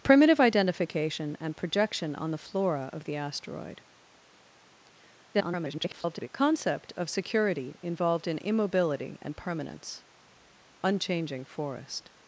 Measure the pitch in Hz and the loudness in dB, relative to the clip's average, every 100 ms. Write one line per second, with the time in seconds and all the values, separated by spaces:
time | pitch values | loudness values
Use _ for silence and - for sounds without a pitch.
0 | - 277 311 302 247 208 190 - 170 160 | 8 10 10 8 6 6 2 2 -2 0
1 | 156 - 151 147 160 156 175 196 214 - | -2 -2 -6 -4 -6 -6 -2 0 0 -2
2 | 156 143 160 156 - 190 190 147 131 160 | -6 -4 -4 -6 -4 0 0 0 -4 -8
3 | 151 147 143 - - 123 151 - - - | -6 -6 -4 -6 -8 -10 -10 -14 -20 -20
4 | - - - - - - - - - - | -20 -20 -20 -20 -20 -20 -20 -20 -20 -20
5 | - - - 208 170 175 151 147 185 - | -20 -20 -2 0 0 -4 -4 -4 -6 -4
6 | 170 - 120 - 285 320 185 143 - - | -6 -6 -10 0 2 2 0 -2 -6 -8
7 | 170 - - 220 214 156 131 - 175 170 | -4 -4 0 2 2 0 -6 -8 -8 0
8 | 170 170 170 156 - 220 202 185 170 139 | 0 0 -2 -4 0 0 2 2 2 0
9 | 139 147 139 151 180 165 139 147 - - | -6 -8 -10 -8 -6 -6 -6 -10 -14 -16
10 | - - - - - - - - 185 196 | -18 -20 -20 -20 -20 -20 -20 -4 0 0
11 | - 170 156 131 131 - 147 123 135 - | 0 -2 -2 -8 -10 -6 -6 -6 -10 -14
12 | - - | -14 -20